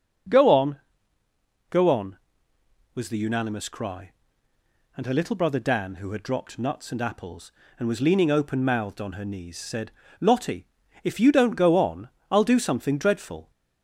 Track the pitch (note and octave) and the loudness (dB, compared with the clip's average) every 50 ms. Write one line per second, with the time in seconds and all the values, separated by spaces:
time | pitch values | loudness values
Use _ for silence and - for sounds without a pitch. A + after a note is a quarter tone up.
0 | _ _ _ _ _ F#3+ G3+ C4 C#4+ A#3+ D#3 C3+ C3+ D3 C#3+ - _ _ _ _ | _ _ _ _ _ 4 6 6 8 8 8 6 4 0 -4 -8 _ _ _ _
1 | _ _ _ _ _ _ _ _ _ _ _ _ _ _ - F3 F3+ F3 C#3 A2 | _ _ _ _ _ _ _ _ _ _ _ _ _ _ 0 2 4 4 2 2
2 | G2 F#2+ G2 _ _ _ _ _ _ _ _ _ _ _ _ _ _ _ _ B2+ | -2 -8 -12 _ _ _ _ _ _ _ _ _ _ _ _ _ _ _ _ -10
3 | A#2 - A#2+ G#2 G#2+ A2 A#2 A#2 A2+ A2 G#2 G#2 - - - - A#2+ G2+ F#2 F#2 | -8 -6 -4 -4 -2 -2 -2 -2 -2 -4 -6 -8 -10 -12 -10 -8 -8 -8 -8 -12
4 | G2 - _ _ _ _ _ _ _ _ _ _ _ _ _ _ _ _ _ - | -16 -20 _ _ _ _ _ _ _ _ _ _ _ _ _ _ _ _ _ -10
5 | C3 A#2+ C3 D3 E3+ - A#3 F3+ F3+ D#3 C#3 B2+ A2 C#3 B2+ G#2+ F#2+ F#2+ F#2+ F2 | -6 -2 -2 -2 -2 -2 -2 -2 -2 0 0 -2 0 0 -2 -2 -2 -8 -10 -10
6 | G2+ F#2 G#2 G#2 - - B2+ - - - - - A2+ C3+ C#3 - - - C3 A2+ | -10 -8 -8 -8 -6 -6 -6 -6 -6 -12 -8 -6 -4 -4 -4 -6 -10 -10 -8 -6
7 | A#2+ A2+ - - - F2+ E2+ - - - _ _ _ _ _ _ A#2+ A#2 A2+ G#2+ | -6 -6 -8 -10 -14 -16 -16 -16 -20 -20 _ _ _ _ _ _ -4 -4 -2 0
8 | B2+ D#3+ F#3 G3 F3+ D3 D3 D3+ D3 - - C3 C3 C3 B2 A#2 G#2+ G2+ F#2 - | 2 2 4 4 4 4 4 2 0 0 -2 -2 0 0 0 0 -2 -6 -8 -10
9 | G#2 G2+ F2 G2+ G2+ G2+ G2+ F#2+ F2 F2 E2+ - - - - A2+ A2 - _ _ | -10 -10 -8 -8 -8 -8 -8 -10 -12 -14 -14 -14 -12 -8 -8 -8 -8 -10 _ _
10 | _ - - _ - G3+ B3 A#3 - - G2+ F2 - _ _ _ _ _ _ - | _ -20 -10 _ 2 2 2 2 0 -8 -8 -10 -12 _ _ _ _ _ _ -6
11 | _ F3+ - - G#3+ C#4+ C#4+ C#4+ B3 A#3 - - F3+ F3 E3 F#3+ D#3 F2 D#2+ F2 | _ -6 -2 4 4 4 6 6 2 2 2 2 4 4 4 4 2 0 -4 -10
12 | G#2+ - _ _ _ _ F#3+ G#3 A3 A#3+ B3 B3 - - C#3 A2+ - C#3+ C#3 D3 | -16 -18 _ _ _ _ 2 2 4 4 2 2 2 -2 -4 -2 -2 -2 -4 0
13 | - G3+ G3+ G3 - - F2 D#2+ D#2+ _ _ _ _ _ _ _ | 0 -2 -2 -2 -6 -14 -14 -14 -14 _ _ _ _ _ _ _